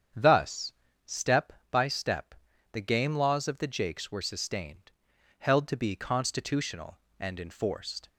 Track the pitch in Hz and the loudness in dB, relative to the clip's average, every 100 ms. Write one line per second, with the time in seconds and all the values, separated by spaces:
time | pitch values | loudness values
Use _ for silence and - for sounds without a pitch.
0 | _ 107 117 107 71 - - _ _ _ | _ 4 8 8 4 -10 -10 _ _ _
1 | - - - 131 - - _ 127 135 - | -12 -4 4 4 4 -20 _ 0 0 -2
2 | - 90 - - _ _ _ 113 101 117 | -2 -4 -6 -20 _ _ _ -10 0 0
3 | 139 151 139 143 147 - 147 - 92 80 | 2 2 2 2 -2 -4 -6 -2 -4 -4
4 | - 104 - 95 - 104 76 78 _ _ | -8 -6 -6 -6 -6 -6 -8 -16 _ _
5 | _ _ _ _ - 139 147 135 110 95 | _ _ _ _ 2 2 2 -2 -2 -4
6 | - 127 127 - - 143 - 85 - - | -2 -2 -2 -6 -4 -4 -4 -10 -12 -16
7 | _ _ 95 87 85 - 107 - - - | _ _ -8 -6 -10 -4 -4 -4 -10 -14
8 | - | -16